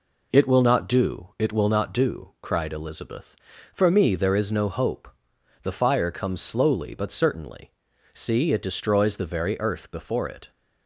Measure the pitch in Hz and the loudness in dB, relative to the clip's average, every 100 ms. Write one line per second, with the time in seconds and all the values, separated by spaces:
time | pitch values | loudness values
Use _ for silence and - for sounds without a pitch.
0 | _ _ _ 131 131 131 123 120 90 127 | _ _ _ 4 6 4 6 2 2 2
1 | 90 - 95 - 110 107 104 107 85 110 | 2 -2 -14 -4 -2 2 2 2 0 0
2 | 127 55 - _ - 90 78 78 80 78 | -2 -2 -14 _ -4 -2 -2 -6 -8 -10
3 | - 50 - _ - - - - 185 196 | -12 -12 -16 _ -20 -20 -20 0 4 6
4 | 147 90 95 101 101 107 104 123 123 71 | 4 4 2 2 0 0 -2 0 -2 -2
5 | - _ _ _ _ _ 95 - 123 135 | -14 _ _ _ _ _ -8 0 0 2
6 | 87 - 98 92 - 113 151 107 71 58 | -2 -2 -6 -4 -4 0 2 0 -4 -8
7 | 98 - 160 82 69 - - _ _ _ | -6 0 0 -2 -12 -14 -20 _ _ _
8 | _ - - 113 165 107 95 - - 101 | _ -10 -2 0 2 0 -2 -4 0 2
9 | 104 - 85 82 87 - 110 82 - 82 | 2 -2 -4 -2 -4 -2 -4 -6 -10 -14
10 | - 117 85 50 - _ _ _ | -6 -4 -4 -10 -20 _ _ _